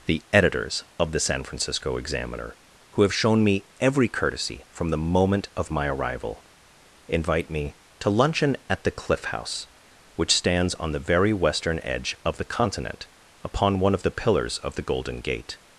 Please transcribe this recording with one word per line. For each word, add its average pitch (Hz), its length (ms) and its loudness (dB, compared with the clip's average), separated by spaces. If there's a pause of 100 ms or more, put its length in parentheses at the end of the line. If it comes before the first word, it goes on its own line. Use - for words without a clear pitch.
The - 260 0
editors 82 500 4 (140)
of 82 140 0
the 78 80 -2
San 67 240 -2
Francisco - 520 -6
"Examiner," 60 600 -6 (360)
who 104 120 4
have 98 100 4
shown 110 300 4
me 101 220 2 (140)
every 135 280 4
courtesy - 640 -4
from - 180 -2
the 80 80 0
moment 92 580 2
of - 160 -4
my 73 160 0
arrival, 104 560 -6 (640)
invite 82 440 0
me 73 240 -6 (240)
to - 100 0
luncheon 143 480 2 (120)
at 95 140 -2
the 92 80 2
Cliff - 340 -2
House, - 420 -8 (480)
which - 200 2
stands 90 400 2
on 80 160 -6
the 73 80 -4
very 90 340 2
western 82 460 0
edge 64 440 -6
of 82 140 -2
the - 80 -6
continent, - 600 -4 (360)
upon 98 360 2
one 98 140 4
of 95 80 -2
the 85 80 0
pillars 71 500 0
of - 160 -6
the - 60 -4
Golden 64 380 -4
Gate. 60 400 -8 (180)